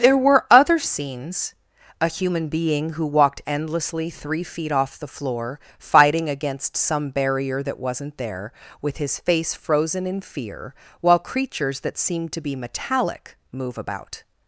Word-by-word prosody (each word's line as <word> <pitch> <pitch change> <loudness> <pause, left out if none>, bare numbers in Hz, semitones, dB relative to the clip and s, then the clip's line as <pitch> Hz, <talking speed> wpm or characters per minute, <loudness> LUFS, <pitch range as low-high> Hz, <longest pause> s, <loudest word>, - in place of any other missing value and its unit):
There 260 +3 +8
were 270 0 +6
other 290 +7 +9
scenes. 145 - -4 0.5
A 165 - +4
human 170 -1 -2
being 160 0 -1
who 160 +1 -3
walked 145 -2 +3
endlessly 160 +2 -3
three 160 0 -5
feet 165 -3 -7
off 135 -1 0
the 150 - -9
floor, 130 -1 -6 0.2
fighting 155 +2 +6
against 140 -1 -4
some 150 -3 0
barrier 135 0 -1
that 140 0 -5
wasn't 130 +3 -6
there, 110 -3 -7 0.3
with 145 -1 -4
his 145 -3 -2
face 165 -2 +1
frozen 160 +4 0
in 190 +1 -4
fear, 130 - -10 0.3
while 175 0 +7
creatures 150 - -3
that - - -5
seemed 165 -2 -1
to - - -4
be 145 -3 -5
metallic 135 - -3 0.2
move 130 -2 -7
about. - - -8
150 Hz, 155 wpm, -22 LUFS, 135-165 Hz, 0.5 s, other